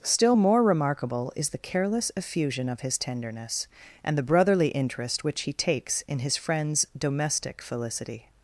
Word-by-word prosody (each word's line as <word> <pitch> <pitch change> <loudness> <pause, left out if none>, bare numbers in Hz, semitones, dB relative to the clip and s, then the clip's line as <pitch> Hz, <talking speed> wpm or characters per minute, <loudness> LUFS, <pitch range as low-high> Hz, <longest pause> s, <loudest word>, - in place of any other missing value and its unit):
Still 235 +1 +5
more 220 +2 +6
remarkable 140 - +1
is 150 -2 0
the - - -8
careless 200 +5 -1
effusion 140 -9 -3
of 125 - -6
his 130 -2 -1
tenderness, 115 -2 -5 0.3
and 150 -1 -1
the 140 - +1
brotherly 175 +1 +5
interest 125 -3 -3
which 150 -1 -2
he 140 - -4
takes 170 +3 0
in 140 -2 -4
his 135 +1 +1
friend's 150 -2 +1
domestic 150 0 -1
felicity. 115 -1 -7
145 Hz, 155 wpm, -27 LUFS, 125-170 Hz, 0.3 s, more